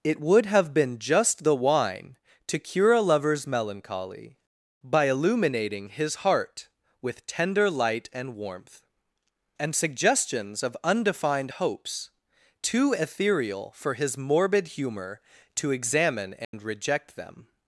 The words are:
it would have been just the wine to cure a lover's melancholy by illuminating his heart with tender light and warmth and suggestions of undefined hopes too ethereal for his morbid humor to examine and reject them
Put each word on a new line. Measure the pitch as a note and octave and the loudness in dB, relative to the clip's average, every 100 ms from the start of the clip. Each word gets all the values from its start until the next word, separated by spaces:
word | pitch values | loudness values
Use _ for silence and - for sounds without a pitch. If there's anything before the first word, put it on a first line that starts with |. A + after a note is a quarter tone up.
it | D3+ D#3 | -2 -4
would | D3+ G#3 G#3 | 4 4 6
have | G3+ E3 | 2 4
been | C#3+ C3 A#2+ | 2 2 -2
just | A2 E3+ A3+ - | 2 4 4 2
the | D3+ | 2
wine | C3+ B2+ D3+ G#2+ F#2 - B2+ _ _ - | 4 4 4 2 -4 -14 -20 _ _ -8
to | D#3 | -6
cure | - F3+ G#3 | -4 2 4
a | A#3 | 4
lover's | G3 D3+ D3 D3+ | 4 4 4 -2
melancholy | C#3 B2 G#2+ G2+ - F#2+ F#2 G#2+ A2+ C3 _ _ _ _ | -2 -2 -2 -8 -8 -8 -8 -12 -16 _ _ _ _ _
by | C3 D3+ | -2 2
illuminating | C#3+ C3 E3+ A#3+ E3 A#2+ G#2+ G2+ G2+ | 2 2 2 2 0 0 -4 -6 -10
his | A#2 D#3 | -4 -4
heart | - G3 D3 G2 - - _ _ _ | 0 2 2 0 -12 -20 _ _ _
with | B2 - - | -8 -8 -10
tender | - F3 G3 G3+ | -2 0 2 2
light | D3 A#2 A2+ - | 2 0 0 -6
and | B2+ C3 | -10 -10
warmth | G#2+ G2+ F#2 - - _ _ _ _ _ _ _ - | -8 -8 -8 -16 -20 _ _ _ _ _ _ _ -8
and | D3+ | -4
suggestions | D3+ D#3+ B2 F#3+ C4 - B2 G2+ G#2+ | -2 -2 2 2 2 0 -4 -4 -6
of | B2+ A2+ | -6 -2
undefined | E3 A3 G#3 - D3+ C#3 C3+ | 0 2 0 0 -2 -2 -4
hopes | - F3 G2+ - - - _ _ _ _ _ | -2 -2 -2 -10 -12 -12 _ _ _ _ _
too | - A#3 C#4+ | -2 2 2
ethereal | G3+ D#3 - G3+ F#3 A2 G2 G2+ | 2 -2 0 0 2 0 -6 -10
for | - D3 | -6 -4
his | A2+ C#3+ C#3 | -2 -4 -4
morbid | C3+ D#3 F#3+ G3+ D#3+ | 0 2 4 0 -2
humor | - C3 G#2 F#2 G#2 _ - _ | -6 -6 -6 -10 -14 _ -20 _
to | - D3 | -6 -2
examine | B2+ G#2+ D3 E3 A2+ F#2+ | -2 0 2 2 0 -8
and | - A2+ G#2+ | -10 -12 -10
reject | G#2+ G#2 - D3 - - | -8 -6 -2 -2 -4 -16
them | F2 F2+ A2+ _ | -14 -16 -20 _